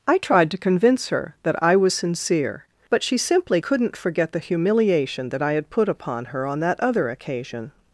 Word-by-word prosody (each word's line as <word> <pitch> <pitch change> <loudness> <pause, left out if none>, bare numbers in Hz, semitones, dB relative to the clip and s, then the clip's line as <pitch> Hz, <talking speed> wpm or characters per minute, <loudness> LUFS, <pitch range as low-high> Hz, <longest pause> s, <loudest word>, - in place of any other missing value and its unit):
I 360 - +5
tried 175 - +4
to 190 - -5
convince 205 +7 +2
her 165 -3 -4
that 160 -1 -1
I 170 +2 +5
was 190 -1 +4
sincere, 170 -5 -2 0.2
but 235 - +1
she 255 - 0
simply 240 - +2
couldn't 230 - 0
forget 170 -3 -2
the 170 - -3
humiliation 175 - 0
that 135 +3 -5
I 150 +1 0
had 150 0 -3
put 220 -4 +1
upon 125 -8 -5
her 130 +1 -5
on 140 +1 -4
that 175 +2 -1
other 245 - +1
occasion. 125 -1 -9
170 Hz, 195 wpm, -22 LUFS, 145-205 Hz, 0.2 s, I